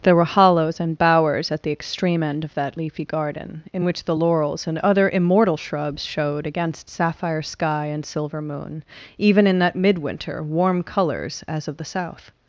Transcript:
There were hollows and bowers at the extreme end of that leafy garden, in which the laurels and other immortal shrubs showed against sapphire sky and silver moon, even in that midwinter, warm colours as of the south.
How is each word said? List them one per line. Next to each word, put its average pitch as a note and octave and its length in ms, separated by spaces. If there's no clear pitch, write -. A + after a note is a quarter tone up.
There F3+ 120
were E3+ 100
hollows E3+ 540
and E3 180
bowers E3 540
at D#3 100
the D3+ 100
extreme E3+ 520
end D3+ 200
of D3+ 120
that C#3 200
leafy D#3+ 320
garden, D#3 580
in F3+ 120
which F3 220
the E3 100
laurels D#3+ 540
and D#3+ 120
other G3 300
immortal F#3 460
shrubs D3 480
showed D3 420
against D#3+ 440
sapphire E3 520
sky D3+ 440
and D3+ 200
silver D3+ 360
moon, D3 420
even G#3 300
in F#3 120
that F3 180
midwinter, D#3+ 680
warm F3 400
colours C#3 640
as D#3 220
of C#3+ 80
the D#3 80
south. - 480